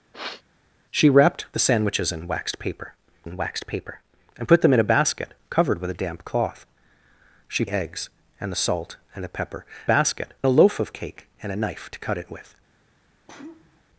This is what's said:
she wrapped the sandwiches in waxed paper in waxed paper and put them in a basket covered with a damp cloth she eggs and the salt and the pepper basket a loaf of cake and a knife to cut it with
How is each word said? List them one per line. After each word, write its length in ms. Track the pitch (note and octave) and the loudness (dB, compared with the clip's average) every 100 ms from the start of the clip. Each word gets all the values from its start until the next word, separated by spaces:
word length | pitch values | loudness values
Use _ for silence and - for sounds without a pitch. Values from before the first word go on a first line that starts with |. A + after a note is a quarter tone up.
| _ - - - _ _ _ _ _ | _ -14 -12 -14 _ _ _ _ _
she 180 | - D3+ | 4 6
wrapped 380 | C3+ D3+ - - | 8 6 2 -10
the 60 | - | -2
sandwiches 540 | - A2+ G#2+ - F2 | 2 2 2 0 -4
in 140 | D#2+ F2 | -4 -4
waxed 320 | E2+ - - | -6 -6 -6
paper 360 | G2 - - _ _ _ | -8 -8 -14 _ _ _
in 140 | E2 F2+ | -12 -6
waxed 300 | F2 - - | -6 -6 -8
paper 340 | G2 - - _ _ _ - | -8 -8 -16 _ _ _ -12
and 100 | A#2+ | 4
put 140 | E3 | 6
them 120 | D3+ | 8
in 80 | B2 | 6
a 40 | |
basket 500 | G#2+ A#2 D3+ - - - _ | 4 2 2 -2 -10 -12 _
covered 320 | - E3 F2+ | -2 0 -2
with 100 | F2+ | -4
a 100 | F2 | -4
damp 240 | F2+ E2 | -6 -8
cloth 420 | - A#2+ G#2+ - - _ _ _ _ _ _ _ _ | -6 -2 -2 -6 -20 _ _ _ _ _ _ _ _
she 160 | - A#2 | -4 -2
eggs 400 | G2+ E2 - - _ _ _ | -2 -4 -8 -14 _ _ _
and 120 | G2+ | -6
the 40 | F#2 | -4
salt 420 | - F2+ E2+ - _ - | -2 -2 -4 -14 _ -12
and 80 | |
the 60 | F#2 | -10
pepper 360 | - F2 - - - | -8 -8 -8 -14 -6
basket 500 | - A#2 D3+ - - - C3+ | 2 2 2 -4 -10 -2 2
a 80 | |
loaf 260 | C3 G3 - | 6 4 2
of 120 | G#2 | -6
cake 340 | - D#2 - _ _ | -6 -10 -12 _ _
and 100 | G#2 | -8
a 40 | G2 | -4
knife 340 | G#2 - - | -4 -6 -14
to 80 | - | -10
cut 200 | - F#2+ | -6 -6
it 120 | F2 | -6
with 260 | E2 - _ _ _ _ _ _ _ - - D4 D#4+ _ _ _ | -14 -16 _ _ _ _ _ _ _ -20 -18 -18 -20 _ _ _